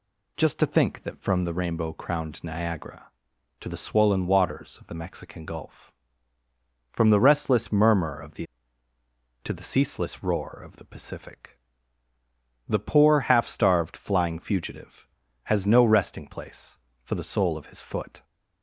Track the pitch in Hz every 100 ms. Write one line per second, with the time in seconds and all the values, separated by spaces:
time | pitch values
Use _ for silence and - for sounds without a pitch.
0 | _ _ _ - 156 - 151 170 123 -
1 | - - - 92 87 82 87 82 80 78
2 | - 85 80 80 82 80 85 82 - -
3 | - _ _ _ _ _ - 85 - 107
4 | 107 95 90 95 92 90 - - - 82
5 | 82 - - 85 80 80 - - - _
6 | _ _ _ _ _ _ _ _ _ -
7 | 110 104 127 147 - 123 - 104 110 104
8 | 80 73 76 - 82 _ _ _ _ _
9 | _ _ _ _ - 90 - 131 139 -
10 | 85 - 92 82 67 - 82 - - -
11 | - 87 - - - _ _ _ _ _
12 | _ _ _ _ _ _ - 107 - 147
13 | 151 151 - 123 - - 101 87 82 -
14 | - 98 85 82 - 95 - 80 - -
15 | _ _ _ _ - 107 98 120 120 107
16 | - - 110 - - - - _ _ _
17 | - 92 82 - 92 78 - - - 95
18 | - - _ _ _ _